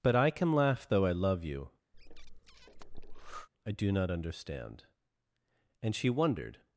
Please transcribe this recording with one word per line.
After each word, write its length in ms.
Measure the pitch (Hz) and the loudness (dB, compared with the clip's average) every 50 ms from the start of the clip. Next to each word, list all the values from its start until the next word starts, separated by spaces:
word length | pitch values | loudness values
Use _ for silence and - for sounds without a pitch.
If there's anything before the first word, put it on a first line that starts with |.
| - | 4
"But 120 | 127 120 | 6 6
I 160 | 123 135 156 | 6 4 4
can 200 | - - 180 170 | 2 2 2 4
laugh, 360 | 156 147 139 139 127 - - | 4 4 4 4 2 0 0
though 180 | - - 98 95 | 2 4 4 6
I 60 | 90 | 4
love 320 | 87 87 92 95 95 87 82 | 4 2 2 2 2 0 -2
you. 260 | 76 69 69 69 - _ _ _ _ _ - - - - - - - - - _ - 1077 - 1017 - - - - - - - - - - - - - - - - _ _ _ _ | -6 -6 -6 -8 -10 _ _ _ _ _ -18 -16 -14 -12 -12 -12 -12 -14 -16 _ -20 -20 -20 -20 -20 -16 -16 -12 -8 -8 -8 -6 -6 -8 -8 -8 -12 -12 -12 -14 _ _ _ _
I 60 | 110 | -8
do 200 | 101 - 104 98 | -2 0 0 2
not 220 | 98 98 92 90 | 2 2 2 0
understand." 760 | 90 85 80 82 80 - - - 76 65 58 55 55 - - _ _ _ _ _ _ _ _ _ _ _ _ _ _ _ _ _ _ _ | -2 -2 -4 -6 -8 -8 -8 -8 -8 -8 -8 -12 -14 -16 -20 _ _ _ _ _ _ _ _ _ _ _ _ _ _ _ _ _ _ _
And 140 | - 110 107 | -4 -4 -4
she 160 | - - 127 | 0 -2 0
wondered. 500 | 120 135 160 160 117 80 60 55 - - _ _ _ | 0 2 0 0 0 -2 -6 -10 -12 -16 _ _ _